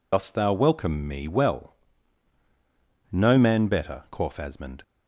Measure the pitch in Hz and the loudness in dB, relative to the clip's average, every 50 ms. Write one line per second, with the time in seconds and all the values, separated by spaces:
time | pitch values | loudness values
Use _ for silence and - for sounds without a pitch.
0 | _ _ - 95 - - _ 107 104 101 101 95 131 156 160 - - 87 78 73 | _ _ -2 -2 -2 -2 _ 0 0 0 2 2 2 2 2 0 -2 -4 -4 -4
1 | 73 71 71 69 71 78 87 120 143 117 71 58 55 - _ _ _ _ _ _ | -6 -6 -8 -8 -8 -4 -2 0 0 0 -2 -4 -10 -18 _ _ _ _ _ _
2 | _ _ _ _ _ _ _ _ _ _ _ _ _ _ _ _ _ _ _ _ | _ _ _ _ _ _ _ _ _ _ _ _ _ _ _ _ _ _ _ _
3 | _ _ - 92 104 117 127 135 120 113 113 110 110 101 101 85 76 - 71 - | _ _ -2 2 4 6 6 6 6 6 4 2 2 0 0 -2 -4 -6 -12 -14
4 | - _ - - 87 76 - - 76 71 69 - 69 67 65 - - _ _ _ | -14 _ -6 -4 -4 -4 -4 -8 -12 -12 -12 -12 -14 -14 -14 -16 -20 _ _ _
5 | _ | _